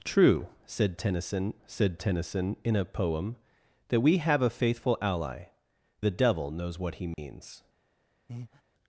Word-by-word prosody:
True," - - +5 0.2
said 95 -5 -1
Tennyson 95 +1 -2
said 95 -6 -1
Tennyson 95 +1 -2
in 115 -2 +2
a 95 - +1
poem," 90 +5 -3 0.5
that 120 - +3
we 155 +9 +6
have 150 -3 +3
a 125 - +4
faithful 120 +1 0
ally, 85 -10 -3 0.5
the 105 - +2
devil 90 - +2
knows 85 +2 -6
what 90 -2 -4
he 90 - -6
means." 75 -5 -11
95 Hz, 135 wpm, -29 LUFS, 85-115 Hz, 0.5 s, we